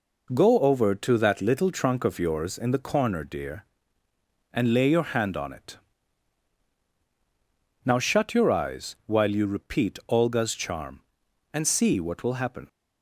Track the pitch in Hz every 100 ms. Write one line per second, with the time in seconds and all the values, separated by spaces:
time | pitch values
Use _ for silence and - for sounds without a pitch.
0 | _ _ _ 127 202 240 139 131 104 98
1 | - 117 107 98 98 131 190 - 131 123
2 | 104 - 85 78 85 - 120 131 - 151
3 | 123 87 71 73 71 85 _ _ _ _
4 | _ _ _ _ _ 120 120 117 135 165
5 | 156 123 101 82 69 64 - - _ _
6 | _ _ _ _ _ _ _ _ _ _
7 | _ _ _ _ _ _ _ _ 127 123
8 | - 208 214 240 196 92 69 65 - -
9 | - 107 104 104 104 101 _ - 98 -
10 | - 117 120 117 113 - - 85 69 67
11 | _ _ _ _ _ 151 156 - 233 110
12 | 82 87 120 127 127 - - _ _ _